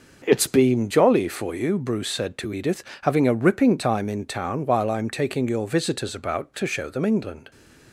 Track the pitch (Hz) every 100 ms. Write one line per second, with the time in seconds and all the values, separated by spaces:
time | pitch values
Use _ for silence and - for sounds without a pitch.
0 | _ _ - 143 - 135 127 120 107 151
1 | 208 196 90 - 98 85 131 196 127 110
2 | - - 95 - 117 98 113 190 - -
3 | - 147 131 117 143 196 262 226 127 107
4 | 104 104 98 - 90 131 139 117 107 110
5 | 110 - 139 139 120 117 104 160 - -
6 | 107 95 90 82 - - 190 - 76 127
7 | 196 214 101 78 - _ _ _ -